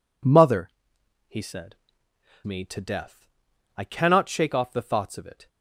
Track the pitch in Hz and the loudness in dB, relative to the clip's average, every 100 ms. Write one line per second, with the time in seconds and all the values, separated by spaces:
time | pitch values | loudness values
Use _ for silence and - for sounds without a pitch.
0 | _ _ 131 156 160 101 85 _ _ _ | _ _ 4 6 6 4 -4 _ _ _
1 | _ _ _ 110 - 95 85 _ _ _ | _ _ _ -12 -10 -14 -16 _ _ _
2 | _ _ _ _ 101 95 92 - 95 95 | _ _ _ _ -10 -10 -10 -12 -8 -8
3 | 78 _ _ _ _ _ _ - 98 - | -10 _ _ _ _ _ _ -14 -12 -2
4 | 170 185 - - 156 131 123 120 - 110 | 2 2 0 -4 -2 -2 -4 -8 -4 -4
5 | 95 - 90 - - _ | -4 -14 -18 -20 -20 _